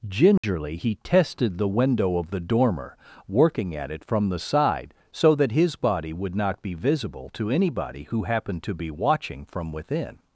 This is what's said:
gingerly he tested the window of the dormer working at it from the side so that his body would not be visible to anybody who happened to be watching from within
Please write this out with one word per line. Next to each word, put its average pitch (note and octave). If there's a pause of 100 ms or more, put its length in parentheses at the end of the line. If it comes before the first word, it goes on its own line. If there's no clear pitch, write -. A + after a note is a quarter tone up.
gingerly G2
he A2+
tested A#2+
the G#2
window G#2
of E2+
the F#2+
dormer F2 (300)
working G#2
at C#2+
it D#2
from G#2
the F2+
side G#2 (160)
so D#3
that C#3
his D#3
body E2
would F2+
not G2
be F#2
visible E2+
to G#2+
anybody A2+
who A2+
happened F#2+
to G#2
be E2
watching D#2+
from E2
within D#2 (180)